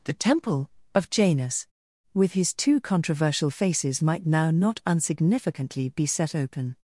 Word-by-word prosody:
The 145 - -3
temple 210 - 0 0.2
of 195 -4 +1
Janus 145 - +2 0.5
with 195 -3 +2
his 185 -3 +1
two 285 0 +3
controversial 155 -5 0
faces 145 -4 -1
might 160 +3 0
now 155 +1 +3
not 195 +7 +1
unsignificantly 160 - 0
be 155 +3 -2
set 155 +2 -1
open. 130 -3 -5
160 Hz, 135 wpm, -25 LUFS, 145-185 Hz, 0.5 s, two